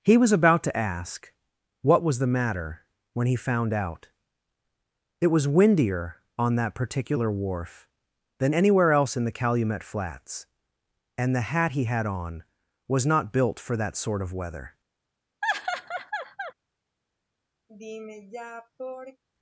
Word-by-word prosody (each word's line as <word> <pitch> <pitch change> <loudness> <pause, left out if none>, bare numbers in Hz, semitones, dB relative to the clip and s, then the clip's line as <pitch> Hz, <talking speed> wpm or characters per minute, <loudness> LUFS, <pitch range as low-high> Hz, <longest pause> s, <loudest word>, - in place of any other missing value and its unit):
He 215 +4 +8
was 240 -2 +5
about 170 -4 +6
to - - -3
ask 90 -6 -5 0.5
what 160 +6 +6
was 155 -6 0
the 125 -1 0
matter 90 -11 -3 0.3
when 120 0 -1
he 130 - +2
found 115 -2 -2
out. 95 -7 -5 1.1
It 175 - +4
was 160 -4 +2
windier 140 - +3 0.2
on 120 0 +1
that 115 -2 -1
particular 125 -1 -2
wharf 95 -4 -7 0.5
than 135 +3 +1
anywhere 180 -1 +5
else 140 -3 +3
in 120 - -1
the 115 - -3
Calumet 120 -4 -1
flats, 90 -10 -9 0.7
and 125 +1 0
the 125 -3 -2
hat 165 +1 +1
he 135 -1 -2
had 115 -2 -2
on 85 -5 -7 0.5
was 135 0 +1
not 155 -8 +2
built 130 -4 +1
for 120 - -5
that 110 -2 -4
sort 105 -3 -3
of 95 -1 -7
weather. 90 -2 -10
120 Hz, 125 wpm, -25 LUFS, 100-145 Hz, 1.1 s, He